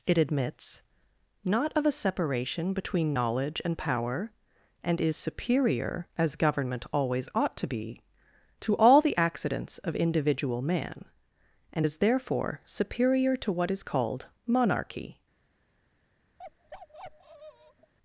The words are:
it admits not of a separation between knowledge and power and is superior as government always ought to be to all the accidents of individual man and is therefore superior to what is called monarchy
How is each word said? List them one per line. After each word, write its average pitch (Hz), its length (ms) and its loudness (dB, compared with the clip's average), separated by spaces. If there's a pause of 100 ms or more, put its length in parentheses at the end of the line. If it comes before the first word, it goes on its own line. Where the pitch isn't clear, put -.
it 165 100 4
admits 143 640 -2 (600)
not 247 320 0
of 294 100 2
a 302 60 6
separation 165 800 -2
between 165 420 0
knowledge 127 500 -2
and 165 140 -2
power 127 540 -2 (520)
and 175 160 0
is 160 160 0
superior 190 960 -2 (100)
as 165 180 2
government 135 580 0
always 131 420 0
ought 269 220 -2
to - 100 -2
be 110 340 -6 (600)
to 208 160 2
all 262 240 8
the 294 160 0
accidents 143 640 -2
of 160 160 -4
individual 143 680 0
man 147 440 -4 (680)
and 156 140 2
is 151 140 0
therefore 208 680 0
superior 262 720 2
to 202 160 -2
what 175 180 0
is 196 120 -2
called 123 440 0 (200)
monarchy 233 760 0 (2750)